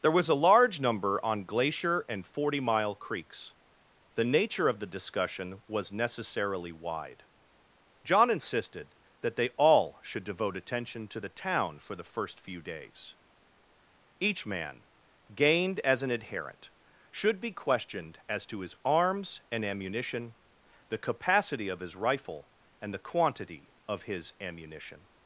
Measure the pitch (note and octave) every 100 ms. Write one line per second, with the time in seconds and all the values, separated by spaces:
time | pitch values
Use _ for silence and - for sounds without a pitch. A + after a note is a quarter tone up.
0 | D#3 E3+ D#3 C#3+ E3+ A3 B3 E3+ C3 G#2+
1 | G2 G2+ A2 G#2+ F2 G#2+ C#3 - F3 F3
2 | - G#2 F2+ - D3 C#3+ B2 A2 G#2+ G2
3 | - G2+ - - - _ _ _ _ _
4 | _ - A#2+ D3 A3 - D3+ G#2+ G2+ F#2
5 | - G2+ F2+ - F#2 G2 - G#2+ F#2 G2+
6 | A#2+ - A2+ A#2 G2+ F#2+ F2 D#2+ E2+ D#2+
7 | C#2 - - _ _ _ _ _ _ _
8 | - F#3+ A#3+ F#3 - A#2+ - F2+ D2+ _
9 | _ _ A#2+ A#2+ A#2 - D3+ C#3+ D#2+ -
10 | - A2+ G2 F2+ G#2 F#2 - A#2+ A#2+ A#2
11 | G#2+ A2+ G2 - F#3+ E3+ F#2 D2 - F#2
12 | E2+ - G2 - - F2 E2 D#2+ A#1 -
13 | - - _ _ _ _ _ _ _ _
14 | _ _ G3+ G3+ G#2+ F#2 D2+ C2 _ _
15 | _ _ _ G2+ D3 E3+ F#3 F3 C3+ B2+
16 | C3 A#2+ - F#2+ C#2 - - _ _ _
17 | _ - G#3 G3 A#3 F3+ - A#2+ - G2
18 | D#2+ D#2 - G#2+ - G#2+ F2+ - C3 D#3
19 | F3+ G3 F#3+ - _ A#2 G#2 G2+ F#2+ A2
20 | B2 B2 A#2 - _ _ _ - _ A2
21 | - A#2 - G3 - B2 G2+ F2+ F2 F2+
22 | A2 C3+ - D#2 - _ _ _ G#2+ F#2+
23 | - E3+ D#3+ - A#2+ D2+ - _ - G2+
24 | - F#2 D#2+ - F#2 E2 D#2+ D#2 - -
25 | E2+ _